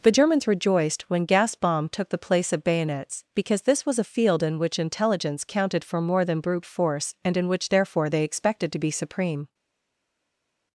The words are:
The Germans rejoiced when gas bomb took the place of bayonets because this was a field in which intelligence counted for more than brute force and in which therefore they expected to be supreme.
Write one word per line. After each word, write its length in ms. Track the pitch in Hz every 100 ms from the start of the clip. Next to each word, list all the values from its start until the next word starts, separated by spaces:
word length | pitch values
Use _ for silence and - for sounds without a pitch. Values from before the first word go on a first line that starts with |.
The 80 | 226
Germans 380 | 226 302 311 226
rejoiced 640 | 190 202 185 156 - -
when 160 | 175
gas 300 | 170 190 226
bomb 340 | - 180 160 156
took 180 | - 190
the 100 | 185
place 360 | - 180 180
of 100 | 160
bayonets 640 | 175 165 156 139 - - _
because 280 | - - 208
this 220 | - 285
was 140 | - 240
a 60 |
field 400 | 208 - 226 165
in 160 | 160 156
which 180 | 165 -
intelligence 680 | 160 - 220 185 208 147
counted 400 | - 208 196 170
for 160 | - 170
more 240 | 170 185
than 160 | 175 160
brute 240 | 175 175
force 520 | - - 170 147 - -
and 120 | 180 180
in 120 | 180
which 220 | 185 -
therefore 420 | 190 196 175 151
they 120 | 156
expected 480 | 156 - 208 220 165
to 60 | 160
be 120 | 156
supreme. 580 | - 156 - 185 147 147 _ _ _ _ _ _ _ _ _ _ _ _